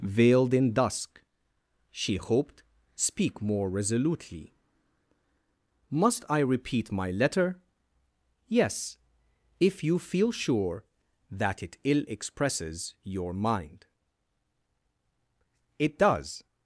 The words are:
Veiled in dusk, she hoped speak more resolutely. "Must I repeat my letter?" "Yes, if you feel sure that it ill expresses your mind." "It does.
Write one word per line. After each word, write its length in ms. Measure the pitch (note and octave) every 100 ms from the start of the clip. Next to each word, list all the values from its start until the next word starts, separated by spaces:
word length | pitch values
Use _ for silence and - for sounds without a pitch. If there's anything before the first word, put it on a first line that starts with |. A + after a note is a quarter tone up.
Veiled 520 | G2 G#2 A#2+ B2+ C3
in 200 | B2+ C3
dusk, 480 | A2+ A#2+ - - - _ _ _ _ _ _ _
she 240 | - -
hoped 480 | F#2+ - A#2 D3 _ _ _ _
speak 460 | - - - F#3+ -
more 280 | G#2 G#2 G2
resolutely. 840 | F#2+ G2+ A2+ D3+ E3 - E2+ - _ _ _ _ _ _ _ _ _ _ _ _ _ _
"Must 360 | C#3+ A3 - -
I 120 | D3+
repeat 520 | C3+ B2+ - A#2 G#2+
my 200 | G2 F#2
letter?" 500 | F#2 C#3 G3 F3+ F3+ _ _ _ _ _ _ _ _ _
"Yes, 500 | A#3 B2 - - - _ _ _ _ _ _
if 240 | F#3+ F#3+
you 160 | D3+ F3
feel 320 | - F3 A3+
sure 540 | - - A2+ F#2 F2+ _ _ _ _ _
that 320 | F#2+ G2+ G2
it 160 | F#2 -
ill 200 | C3+ D3 -
expresses 880 | A2 - - C#3 - E2 E2+ - _
your 280 | F#2+ F#2 F2
mind." 540 | F#2+ A2 G#2+ D#2 F2 _ _ _ _ _ _ _ _ _ _ _ _ _ _ _ _ _ _ _ _
"It 220 | D3+ -
does. 440 | G3 G2 C#2 - _ _